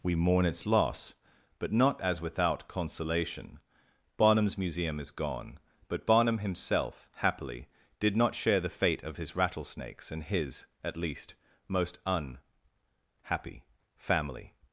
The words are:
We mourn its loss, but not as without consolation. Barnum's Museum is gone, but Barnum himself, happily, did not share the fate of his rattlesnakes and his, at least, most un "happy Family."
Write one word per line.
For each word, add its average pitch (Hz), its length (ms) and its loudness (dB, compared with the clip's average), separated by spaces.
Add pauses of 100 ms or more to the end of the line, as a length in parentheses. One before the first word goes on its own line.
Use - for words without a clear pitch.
We 87 120 2
mourn 90 300 4
its 82 200 0
loss, 104 480 0 (460)
but 87 120 -2
not 127 300 4
as 90 200 0
without 82 460 0
consolation. 82 920 -4 (580)
Barnum's 107 400 4
Museum 82 420 -2
is 71 120 -8
gone, 65 480 -6 (280)
but - 180 -4
Barnum 113 340 4
himself, 90 760 -2
happily, 65 520 -4 (320)
did 104 160 2
not 117 200 2
share 104 240 2
the 87 100 -2
fate 87 340 0
of 78 140 -8
his 82 180 -8
rattlesnakes 76 760 -4
and 80 120 -6
his, 78 420 -2 (180)
at 80 140 -6
least, 82 380 -6 (320)
most 92 380 0
un 76 340 -2 (840)
"happy - 420 -6 (320)
Family." 71 560 -2 (200)